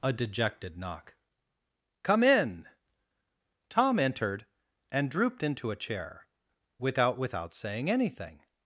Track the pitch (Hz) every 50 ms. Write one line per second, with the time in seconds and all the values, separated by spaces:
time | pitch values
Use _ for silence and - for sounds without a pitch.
0 | - 135 127 113 123 107 98 - 113 107 - _ - 92 82 87 92 90 82 78
1 | - - _ _ _ _ _ _ _ _ _ _ _ _ _ _ _ _ _ _
2 | - - 202 226 240 262 277 233 160 113 90 85 - - _ _ _ _ _ _
3 | _ _ _ _ _ _ _ _ _ _ _ _ _ _ - 226 254 269 247 196
4 | 139 131 131 - 113 101 98 104 113 _ _ _ _ _ _ _ _ _ - 139
5 | 143 135 139 170 233 254 254 - 156 147 143 - - 113 104 - - - 113 98
6 | 80 - - - - _ _ _ _ _ _ _ _ _ _ _ 127 131 127 131
7 | 123 127 113 123 131 120 - 87 85 85 - - - 104 101 113 131 170 226 254
8 | 254 170 - - 98 80 78 73 _ _ _ _ _